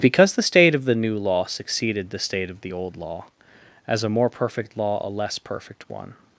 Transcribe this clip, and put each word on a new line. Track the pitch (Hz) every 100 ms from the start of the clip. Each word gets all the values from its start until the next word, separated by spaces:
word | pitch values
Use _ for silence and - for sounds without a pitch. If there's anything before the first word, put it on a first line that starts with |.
Because | 131 - 196
the | -
state | - 180 170
of | 147
the | 131
New | 113 110 107
Law | 101 90
succeeded | 92 - - - 113 104 92
the | 98
state | - 98 90
of | 92
the | 95
Old | 90 92 85
Law, | 82 85 - _ _ - - _ -
as | 110
a | 110
more | 110 120
perfect | - 120 - 107 107
law | 104 104 98
a |
less | 101 104 -
perfect | - - - - -
one. | - 50 - _